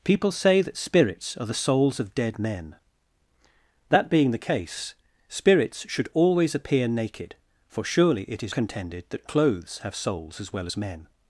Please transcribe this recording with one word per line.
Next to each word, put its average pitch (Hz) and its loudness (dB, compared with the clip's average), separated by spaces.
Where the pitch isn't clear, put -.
People 202 2
say 190 4
that 180 -6
spirits - 2
are 117 -6
the 107 -6
souls 135 2
of 107 -6
dead 113 -2
men. 92 -6
That 202 4
being 147 4
the 113 -2
case, - -6
spirits - 2
should - -4
always 175 2
appear 135 0
naked, 113 -4
for - -6
surely 160 2
it 110 -8
is 104 -8
contended 90 -6
that - -10
clothes 127 0
have 98 -8
souls 82 -8
as 98 -10
well 90 -4
as 87 -6
men. 90 -8